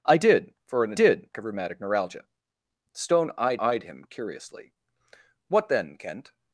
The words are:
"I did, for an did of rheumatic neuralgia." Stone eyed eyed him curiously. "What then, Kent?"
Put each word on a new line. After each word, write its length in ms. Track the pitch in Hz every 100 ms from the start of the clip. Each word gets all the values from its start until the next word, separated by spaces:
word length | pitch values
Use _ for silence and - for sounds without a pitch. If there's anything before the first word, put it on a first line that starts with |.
"I 140 | - 160
did, 380 | 220 160 - _
for 180 | _ 123
an 100 | 110
did 380 | 107 214 95 - -
of 80 |
rheumatic 380 | 110 98 90 90
neuralgia." 420 | 101 104 92 - - _ _ _ _ _ _
Stone 380 | - - 170 160 -
eyed 240 | 123 123
eyed 260 | 117 120
him 240 | 87 67 -
curiously. 640 | - 107 123 - 113 - _ _ _ _ - _ _ _
"What 220 | 202 208
then, 280 | 127 78 73
Kent?" 360 | 87 95 - _ _